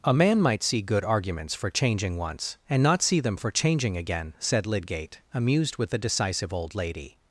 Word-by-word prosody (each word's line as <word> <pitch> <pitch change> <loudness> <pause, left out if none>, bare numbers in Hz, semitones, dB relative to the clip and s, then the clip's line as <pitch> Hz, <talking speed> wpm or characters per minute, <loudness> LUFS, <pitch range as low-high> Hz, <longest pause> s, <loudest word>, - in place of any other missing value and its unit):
"A 135 - +4
man 200 +8 +6
might 110 - +2
see 120 -3 +2
good 100 -1 0
arguments 95 -8 -1
for - - -4
changing 100 -8 0
once, 85 -2 -5
and 135 -1 +2
not 160 +6 +5
see 180 - +5
them 115 -10 -2
for 115 +4 -4
changing 135 - +2
again," 85 -2 -5
said 110 -4 +1
Lydgate, 85 -7 -5
amused 135 +5 +1
with 115 - -3
the - - -1
decisive 105 -6 -1
old 85 -3 -6
lady. 85 -5 -7
105 Hz, 195 wpm, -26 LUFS, 85-130 Hz, -, man